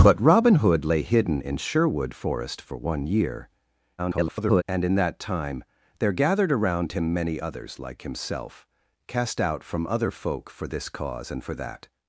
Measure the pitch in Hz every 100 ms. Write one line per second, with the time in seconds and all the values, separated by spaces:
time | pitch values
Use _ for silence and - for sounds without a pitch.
0 | 104 90 123 202 240 170 107 82 73 80
1 | 69 117 101 71 65 71 - 156 165 73
2 | 64 - 82 64 60 - - 64 71 76
3 | 73 107 76 57 - _ _ _ _ -
4 | 90 87 82 - 104 98 - 92 90 98
5 | 90 - - 90 73 65 - _ _ _
6 | 107 92 147 196 185 127 101 87 82 92
7 | 82 87 82 80 80 64 55 - 64 -
8 | 69 64 - 67 57 - _ _ _ _
9 | - 123 120 - 90 76 - 85 82 113
10 | 107 - 87 69 - - 71 71 - -
11 | 69 60 60 69 - 67 62 55 - _